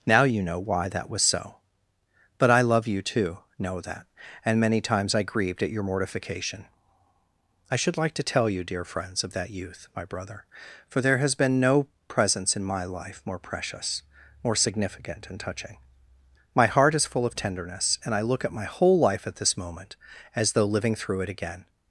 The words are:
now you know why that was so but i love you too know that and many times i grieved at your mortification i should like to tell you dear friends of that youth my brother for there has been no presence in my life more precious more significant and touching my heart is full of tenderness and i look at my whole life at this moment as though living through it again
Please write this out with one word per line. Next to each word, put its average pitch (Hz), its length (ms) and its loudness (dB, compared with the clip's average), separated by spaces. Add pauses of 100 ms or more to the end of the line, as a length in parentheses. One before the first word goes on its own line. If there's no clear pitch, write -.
now 113 180 8
you 117 180 2
know 87 180 -2
why 92 300 -2
that - 200 -6
was 107 120 -4
so - 360 0 (800)
but 127 100 6
i 120 120 8
love 117 260 2
you 98 160 -2
too 90 340 -2 (220)
know 92 220 -4
that - 260 -12 (360)
and 113 160 2
many 110 220 2
times 101 320 0
i 107 80 2
grieved 95 400 -2
at 95 80 0
your 107 140 -4
mortification 95 840 -6 (1040)
i 127 60 0
should 165 220 0
like 160 180 -2
to 139 80 -4
tell 113 260 2
you 92 140 -2
dear 87 200 -6
friends 92 400 -6
of 95 100 -8
that 95 180 -6
youth 92 440 -12
my 92 80 -8
brother 92 420 -12 (420)
for - 140 0
there 131 180 4
has 139 160 0
been 131 240 2
no 135 260 4 (220)
presence 101 480 0
in 101 80 -4
my 95 200 -2
life 90 420 -10
more 92 140 -6
precious - 600 -8 (420)
more 113 120 2
significant 104 720 -4
and 95 100 -12
touching - 380 -10 (800)
my 123 100 8
heart 143 300 4
is 147 100 2
full 123 200 -2
of 113 100 -4
tenderness 90 680 -4
and 113 120 -2
i 104 60 0
look 123 220 0
at - 80 -2
my 107 140 -8
whole 185 320 4
life 104 300 2
at 104 80 -8
this - 200 0
moment 87 400 -10 (400)
as 110 180 0
though 110 120 4
living 107 300 0
through 95 260 -4
it 92 80 -4
again 90 360 -10 (240)